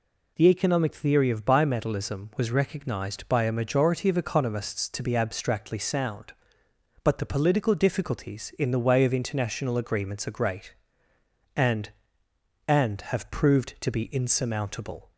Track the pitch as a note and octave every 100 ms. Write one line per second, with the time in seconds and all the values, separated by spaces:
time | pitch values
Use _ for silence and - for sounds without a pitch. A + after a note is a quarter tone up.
0 | _ _ _ - E3+ F3+ F#3 F3 D#3 -
1 | D3 C#3+ C3 A2 G2+ C3+ D3+ A#2+ A2+ G2+
2 | G2 G2 G#2 - A2+ C3 C#3 D3 C3+ G2+
3 | G2 - - B2 A2+ A2+ A2+ C#3 D#3+ E3+
4 | G3 F3 - D#3 B2+ G#2 - - - -
5 | B2 A#2+ A2+ - - G#2+ - G#2+ - C#3+
6 | B2+ G#2 - - _ _ _ _ _ _
7 | - - - C#3 D#3+ F#3+ A3 F#3 G3 -
8 | - B2 - G#2 - - C3 B2 A#2+ C3
9 | C3 B2+ B2+ C#3+ A#2 - C3+ A#2+ A#2 G#2+
10 | G2 G2+ - G#2+ A2 F#2+ - _ _ _
11 | _ _ _ _ _ - B2+ A2 G#2 _
12 | _ _ _ _ _ _ - D3 A#2+ G2+
13 | - B2+ - - D3 C#3 A#2 - - A#2
14 | A2+ C3+ B2 - A#2+ G#2+ G#2 - G#2 E2+
15 | -